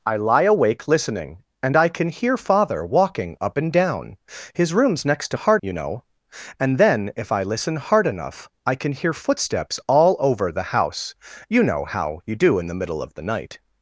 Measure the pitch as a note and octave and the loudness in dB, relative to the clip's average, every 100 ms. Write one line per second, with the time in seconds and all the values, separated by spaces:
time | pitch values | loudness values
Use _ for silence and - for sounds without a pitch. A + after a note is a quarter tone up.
0 | - A2 G#2+ B2+ F#3+ G#3 A2 A#2 - D3+ | -2 -2 2 4 4 4 4 2 2 0
1 | - G#2 C#2+ E2 _ _ C3 D#3 E3+ - | 2 -6 -8 -14 _ _ 2 4 4 0
2 | E3+ - A#3+ C4 - G3 G#3 E2 F2 D3 | -4 -2 -2 -2 2 2 2 -2 0 2
3 | F#3+ - F2 D2+ G2+ C#3+ D#3+ F3 F3+ G2+ | 2 0 -8 -4 -4 -2 0 0 0 -4
4 | A#1 - _ - - - E3+ F3+ C4+ D#3+ | -8 -16 _ -20 -10 -2 0 2 2 0
5 | C#3+ D3 - C3 - A3 F#2+ F2 C#2+ A2+ | 0 -2 -4 -2 2 2 0 -6 -6 -8
6 | _ _ _ - - - C3+ C3 G#3 A#2+ | _ _ _ -20 -20 -4 0 4 4 4
7 | G2+ - A#2 G#2 F#2+ A2 - D#3+ - G#3+ | -2 -8 -2 -2 -2 -4 -4 -6 2 2
8 | F3 F#2+ C2+ - - _ - C3 D3+ C#3 | 2 -4 -10 -12 -20 _ -4 -2 -4 -2
9 | E3+ D#3 - C#4 - G2 D#2 - - C#3 | -4 -4 -4 -2 -2 -4 -4 -8 2 4
10 | E3+ - C#3 A2 F#2 E2+ F2 A#2+ D2+ - | 4 4 0 0 -2 -4 -2 0 0 -4
11 | - - - - - A#3+ F3 D2+ C#2 G#2 | -14 -16 -20 -20 -2 2 2 0 -4 -4
12 | D2+ D#2 - A2 F3 G2 E2+ F2+ F2 D#2 | -4 -6 -10 2 2 2 -2 -6 -4 -4
13 | C2+ - E2+ A2 - - _ _ | -6 -8 -6 -6 -8 -18 _ _